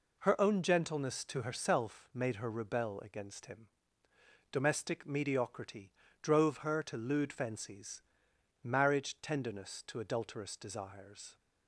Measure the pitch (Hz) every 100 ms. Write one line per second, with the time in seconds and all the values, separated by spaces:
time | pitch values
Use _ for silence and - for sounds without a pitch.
0 | _ _ 190 208 202 202 180 175 160 156
1 | 131 - - 139 120 - - 156 110 -
2 | - 123 127 104 117 110 104 120 113 101
3 | 107 107 101 - - 110 110 _ _ _
4 | _ _ _ _ _ 139 143 147 - 165
5 | - 143 143 135 120 - 117 113 95 _
6 | _ _ - 151 156 131 151 156 - 123
7 | 117 147 139 - 123 110 - 101 90 -
8 | _ _ _ _ _ _ 120 131 143 143
9 | 139 - - 151 120 101 95 - - 123
10 | 104 120 110 117 98 - 107 104 95 98
11 | 101 104 - - _ _